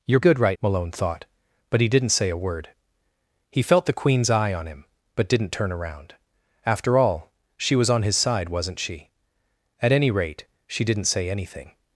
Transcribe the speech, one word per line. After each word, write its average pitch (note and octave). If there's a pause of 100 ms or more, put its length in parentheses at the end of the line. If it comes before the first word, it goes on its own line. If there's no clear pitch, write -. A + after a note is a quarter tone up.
You're B2+
good D#3
right G2
Malone F#2
thought, E2+ (440)
but A2+
he A#2+
didn't B2+
say G2+
a E2+
word. F2 (800)
He C3+
felt F3+
the C#3
Queen's B2
eye G#2+
on E2
him D2 (280)
but A2+
didn't A2
turn G2
around. D#2+ (500)
After A#2+
all, G2+ (260)
she -
was A#2+
on A#2
his G2+
side G#2
wasn't F2
she? - (720)
At B2
any C#3
rate, F2 (200)
she -
didn't G#2+
say F#2
anything. F2+ (240)